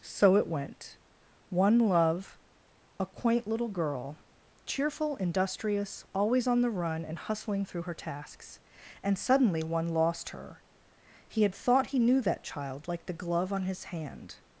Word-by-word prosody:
So 195 -2 +5
it 205 - +4
went; 145 -4 -7 0.5
one 195 +6 +5
love 175 -4 +2 0.6
a - - 0
quaint 235 -2 0
little 225 +2 -1
girl, 150 -6 -4 0.5
cheerful, 295 +1 -1
industrious, 195 +2 -2
always 225 +6 +2
on 245 0 +4
the 245 - +3
run 165 -6 -3
and 160 +1 -7
hustling 210 -1 -3
through 175 -3 -6
her 175 0 -5
tasks; 145 -2 -10 0.4
and 200 0 +1
suddenly 230 -8 +3
one 165 +1 -1
lost 165 +1 +1
her. - - -13 0.6
He 220 - +1
had 200 -2 +2
thought 260 +2 +3
he 270 - 0
knew 250 +3 +5
that 210 - -1
child 140 +1 -7
like 175 -1 -5
the 180 - -5
glove 175 +2 -2
on 195 -1 -1
his 185 0 -4
hand. 160 -5 -9
190 Hz, 155 wpm, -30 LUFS, 165-225 Hz, 0.6 s, So